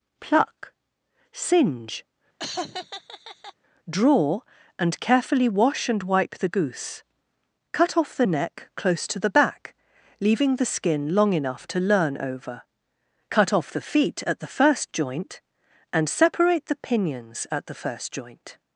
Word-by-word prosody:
Pluck, 310 0 0 0.6
singe, 135 - 0 1.8
draw, 205 - +3 0.4
and 170 -1 0
carefully 255 +1 +3
wash 235 +7 +2
and 215 -5 -1
wipe 190 0 +1
the 190 - -1
goose; 170 -9 -4 0.7
cut 340 0 +2
off 315 -3 +1
the 250 - +3
neck 170 -6 -2
close 180 -3 -1
to 200 - -4
the 210 - 0
back, 290 +6 +2 0.5
leaving 240 +6 +3
the 255 -3 -1
skin 155 -2 -1
long 210 -1 +4
enough 135 -6 -3
to 180 - -2
learn 180 -7 +2
over; 130 -2 -8 0.7
cut - - +3
off - - 0
the - - -6
feet 300 -1 +1
at - - -2
the - - -11
first 290 +1 +3
joint, 155 +4 -5 0.5
and 160 -2 +2
separate 335 - +3
the 295 -1 -3
pinions 145 - -3
at - - -3
the - - -10
first - - -7
joint. - - -12
200 Hz, 135 wpm, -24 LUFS, -, 1.8 s, long